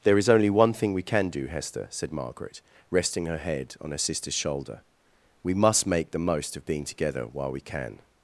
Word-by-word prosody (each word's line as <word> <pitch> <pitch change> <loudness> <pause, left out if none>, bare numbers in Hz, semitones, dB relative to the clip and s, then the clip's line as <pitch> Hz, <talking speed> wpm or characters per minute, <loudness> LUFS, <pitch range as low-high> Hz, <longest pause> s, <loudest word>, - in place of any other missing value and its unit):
"There 100 - +7
is 100 - +3
only 105 -2 +8
one 115 +3 +6
thing 110 -2 0
we 90 -1 -2
can 100 -2 +1
do, 70 -5 -5
Hester," 65 - -6
said - - -5
Margaret, - - -9 0.3
resting 85 - +1
her 80 -1 -3
head 65 -4 -5
on 75 0 -9
her 70 - -6
sister's - - -1
shoulder. 70 -3 -3 0.6
"We 90 +1 0
must 110 +2 +6
make 85 -4 0
the - - -3
most 85 -2 -1
of - - -13
being 75 -3 -3
together - - -3
while 70 -1 -6
we 70 - -8
can. - - -8
85 Hz, 210 wpm, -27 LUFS, 70-100 Hz, 0.6 s, only